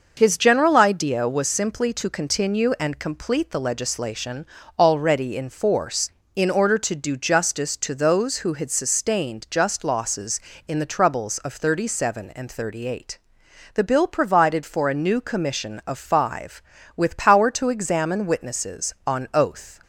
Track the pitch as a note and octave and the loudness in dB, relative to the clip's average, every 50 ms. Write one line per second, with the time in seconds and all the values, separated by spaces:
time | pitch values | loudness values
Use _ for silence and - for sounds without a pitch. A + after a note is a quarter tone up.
0 | _ _ _ - A3+ G#3+ - - - A#3+ A#3+ C4 D4 E4 D#4+ B3+ G#3 G3+ G3+ E3+ | _ _ _ 4 4 4 4 4 6 6 6 6 6 6 8 8 6 6 4 0
1 | D#3+ C#3+ B2 A#2 A#2+ A#2+ C3 D3 C3+ - - - G3+ A3 - - A#3+ A#3+ A3+ - | -2 -2 0 0 0 0 0 0 -2 0 -2 -2 -2 -4 -2 -2 -4 -2 -2 -4
2 | - F#3+ - - D3+ C#3 - - G3 G3 G3+ G#3+ A3+ B3 - - D3+ D3 D3 - | -6 -6 -4 -4 -4 -4 -2 -2 0 0 0 0 0 0 0 0 -4 -4 -4 -4
3 | - D#3+ D3+ - - - A#3+ D4 E4 _ - D3 C3 B2 A#2+ A#2+ B2+ - - - | -6 -8 -8 -6 -4 -2 -2 -2 -2 _ -4 -4 -4 -4 -4 -4 -6 -6 -4 -4
4 | A#2+ A2+ A2 - - B2 B2 C3+ D#3+ _ - - - - _ - E3+ E3 D#3+ D3 | -6 -6 -6 -8 -8 -8 -8 -10 -12 _ -20 -20 -20 -10 _ 4 6 6 6 4
5 | D3 E3 D3+ C3 C3 B2+ G#2 A#2+ C3+ B2+ - - - - F#3 A2+ E2 D2+ - - | 2 2 2 2 0 -4 -4 -6 -6 -8 -6 -2 0 2 2 0 -2 -4 -4 -6
6 | - - _ _ _ _ _ G3 F#3 F#3 E3+ G3 G3 G3+ G#3+ A3 G#3+ - F3 D3 | -6 -6 _ _ _ _ _ -2 0 2 2 2 4 4 2 0 0 -4 -6 -4
7 | C#3 D3 C#3 C3 - - E3+ E3 E3+ - - - C#3+ C#3+ - _ - - D3 C#3 | -4 -4 -4 -4 0 4 4 4 4 2 -2 -4 -6 -6 -4 _ -6 -8 -4 0
8 | D3+ D#3 E3+ F#3+ A3+ C4+ C4 - - F3+ D#3 C#3+ D#3+ B2+ - - - - - - | 2 4 4 2 0 -2 -6 -4 -4 -4 -4 -4 -6 -4 -4 -4 -2 -2 -2 0
9 | - A#3 A3 G3+ D#3 B2 A2 A2 - _ - E3 E3+ G3+ - - - D3+ B2+ A2+ | 0 0 0 0 -2 -4 -8 -12 -12 _ 0 0 0 0 -2 -4 -2 -2 -2 -2
10 | A2+ - - G#2 G2+ A2 - - - - - - _ - D3+ D3+ D3+ D3 - - | -2 -4 -6 -6 -6 -6 -8 -8 -8 -14 -20 -18 _ -6 -4 -4 -4 -4 2 4
11 | F#3+ E3+ C#3 B2 A2 G#2 - - - C#3 - - - D#3 D#3+ E3+ A3 A3+ - - | 4 4 4 0 -4 -4 -8 -8 -8 -10 -8 -2 0 0 0 0 -2 -6 -4 -2
12 | C#3 A#2+ A2 A#2 G2 F#2+ - - B2+ A#2+ - - A2+ A2 G#2+ A#2 A#2 B2+ A#2+ - | -2 -2 -2 -6 -12 -12 -12 -14 -14 -12 -8 -6 -6 -6 -6 -8 -8 -8 -8 -8
13 | - - - _ _ _ _ _ _ _ _ - - - _ - G#3 F#3 B3+ C#4+ | -10 -16 -18 _ _ _ _ _ _ _ _ -20 -20 -6 _ -2 0 2 4 2
14 | E4 - - - D4 G3 F#3+ F3 E3 D#3 D#3+ D#3+ D3 - - E3+ C#3+ C#3 C#3 D3 | 2 2 0 -2 0 4 4 4 6 4 2 -2 -6 -4 -4 0 0 0 0 0
15 | D#3 F3+ G#3+ B3 - - - G3 E3 C#3+ B2+ - - A2 G#2+ A2 _ - C3+ - | 0 0 0 -2 -2 -4 -4 -2 -2 -2 -4 -6 -8 -8 -12 -10 _ -10 -10 -10
16 | - - E3 D#3 C3+ A#2 B2 - - - - - _ _ _ - - - _ - | -2 0 2 2 2 0 -4 -10 -12 -14 -18 -20 _ _ _ -20 -20 -16 _ -2
17 | E3+ E3 - - - G#3+ G3+ G3+ G#3+ B3 B3+ - C4 B3 B3+ G#3+ F#3+ - F3 D#3+ | -2 -2 -2 2 6 6 6 8 6 2 0 0 -2 -2 -2 -4 -2 -2 0 0
18 | D#3+ E3 F3+ G#3 G#3 E3+ D#3+ - - B2 A#2+ - - G2 F2+ - - - - _ | 0 -2 -2 -2 0 0 -2 -2 -2 -8 -8 -6 -8 -8 -8 -8 -10 -10 -10 _
19 | _ C3+ C3 C3 C3 - - D3+ C#3 F#2 - - - - - - - | _ -2 -2 -2 -4 -2 0 0 0 0 -2 -14 -20 -20 -20 -20 -20